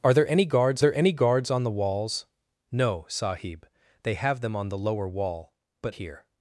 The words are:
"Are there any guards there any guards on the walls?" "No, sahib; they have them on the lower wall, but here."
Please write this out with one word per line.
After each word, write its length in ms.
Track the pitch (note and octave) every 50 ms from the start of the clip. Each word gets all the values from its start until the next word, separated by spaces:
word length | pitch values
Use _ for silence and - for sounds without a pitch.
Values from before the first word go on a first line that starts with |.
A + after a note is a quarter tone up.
| -
"Are 100 | C3 B2+
there 140 | D3 D3+
any 180 | - D#3 F3+ G3
guards 360 | D#3 C#3 B2 B2 C3 B2 -
there 140 | C#3+ D3 -
any 180 | C#3+ E3 F#3+
guards 380 | E3+ C3+ C3 A#2+ B2 C3 B2+ -
on 140 | C3 B2+ B2
the 80 | A#2
walls?" 560 | G#2 G2+ G2+ G2 F#2+ G2+ G#2+ A2+ - - - _ _ _ _ _ _ _ _ _
"No, 340 | A#2+ B2 C3 A#2 G2 E2 D#2+ -
sahib; 580 | - - A2+ G2 F#2 E2+ - F#2 E2 D#2+ - _ _ _ _ _ _ _ -
they 120 | A2+ G#2+
have 260 | D#2+ C3+ C#3 C#3 B2
them 140 | A#2 A2 G#2+
on 140 | G#2 G2+ G2
the 80 | G2
lower 320 | G2 G2 G#2+ A2 G#2 G2 F#2
wall, 440 | F2+ G2 G2 F#2 F2 E2 E2 _ _ _ _ _ _ _
but 140 | - A#2
here." 340 | - - G2 E2 C#2+ - _ _ _ _